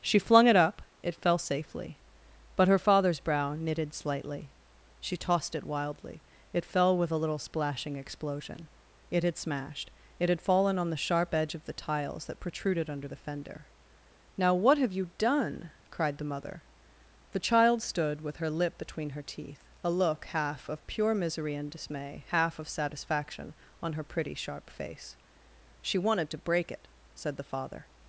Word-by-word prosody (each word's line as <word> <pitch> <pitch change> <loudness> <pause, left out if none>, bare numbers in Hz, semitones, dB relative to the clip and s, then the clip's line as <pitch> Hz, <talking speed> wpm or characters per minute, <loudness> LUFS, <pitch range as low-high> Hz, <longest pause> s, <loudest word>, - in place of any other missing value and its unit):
She - - +5
flung 230 +4 +9
it 230 - +9
up, 175 +1 +6 0.2
it 175 -1 -4
fell 175 -1 +5
safely. 145 -2 -5 0.6
But 185 - +6
her 195 0 +7
father's 190 -4 +5
brow 145 -1 0
knitted 160 -1 -3
slightly. 145 -1 -5 0.5
She - - -3
tossed 175 -3 0
it 160 - -4
wildly: 145 0 -6 0.3
it 175 - 0
fell 185 0 +4
with 175 -2 +1
a 160 - +2
little 155 -1 -1
splashing 145 0 -3
explosion: 145 +3 -8 0.4
it 175 - +3
had 175 -1 0
smashed. 145 -1 -5 0.3
It 175 - +1
had 175 -1 +2
fallen 190 0 +4
on 175 -1 0
the 160 - -2
sharp 170 +3 +1
edge 155 -1 +1
of 160 -2 -10
the - - -7
tiles 150 0 -4
that - - -9
protruded 175 -2 -2
under 140 -1 -6
the - - -10
fender. 145 -1 -10 0.7
"NOW 180 -1 +5
what 250 +11 +6
have 250 -9 +1
you 190 -2 -3
done!" 230 - +1 0.2
cried 150 -3 -1
the 150 -1 -5
mother. 165 +5 -8 0.7
The - - -3
child 230 0 +6
stood 150 -6 -1
with 150 -1 -7
her 160 -1 -2
lip 170 +2 0
between 150 -2 -7
her 145 +1 -8
teeth, 140 0 -12 0.2
a 175 - +1
look, 170 -4 +1
half, 150 -3 -3
of 150 0 -7
pure 220 +1 +1
misery 160 -6 -2
and 145 0 -6
dismay, 145 -3 -9
half 165 -1 +2
of 155 -1 -9
satisfaction, 150 0 -4 0.3
on 165 -2 -3
her 155 0 -5
pretty 155 +1 -4
sharp 70 - -8
face. - - -11 0.6
"She - - 0
wanted 185 -6 +1
to 155 - -6
break 170 +2 0
it," - - -12 0.3
said 150 -3 -5
the 140 - -8
father. 135 -1 -8
160 Hz, 175 wpm, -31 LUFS, 150-180 Hz, 0.7 s, flung